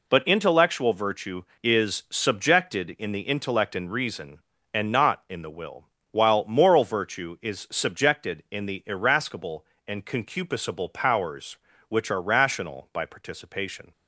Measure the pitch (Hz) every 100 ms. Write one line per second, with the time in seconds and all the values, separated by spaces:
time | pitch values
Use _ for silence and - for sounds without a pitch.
0 | _ 135 - 208 196 165 170 - 123 95
1 | 101 95 98 92 - _ 117 113 107 -
2 | _ - - 107 139 175 175 101 87 -
3 | 104 101 98 143 139 117 101 95 87 113
4 | 123 - 71 73 _ _ _ 107 107 123
5 | 143 - _ 90 80 80 78 65 _ _
6 | _ 107 110 107 101 117 185 165 107 107
7 | 92 - 85 85 113 95 - - 127 92
8 | 143 147 98 78 _ 104 101 95 - 95
9 | 117 147 - 95 87 78 _ _ - 101
10 | - 127 - 185 180 120 - 87 87 -
11 | 135 113 85 69 - - _ _ _ 110
12 | - 98 90 117 135 - 85 67 - 82
13 | 80 - - 82 - 98 98 - - _